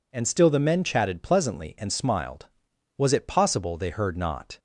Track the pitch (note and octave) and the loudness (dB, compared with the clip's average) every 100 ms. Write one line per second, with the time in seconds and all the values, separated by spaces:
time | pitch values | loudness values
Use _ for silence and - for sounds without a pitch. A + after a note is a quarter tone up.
0 | _ B2 A#2 - E3+ C#3+ D3 F3 F3 B2+ | _ -6 -4 4 6 6 2 0 0 0
1 | G2 F2 - F#3+ C3+ F#2 D#2+ - G2+ - | 0 -4 0 0 0 -6 -12 -10 -6 -4
2 | C3 G2 C2 C2 - _ _ _ _ - | -2 -2 -4 -12 -20 _ _ _ _ -2
3 | C#3 C3 - - G3 - F2 E2 F2+ F#2 | 2 2 2 2 2 0 -4 -4 -6 -2
4 | G2+ E2+ E2+ C#2 - - | -4 -2 -4 -4 -12 -20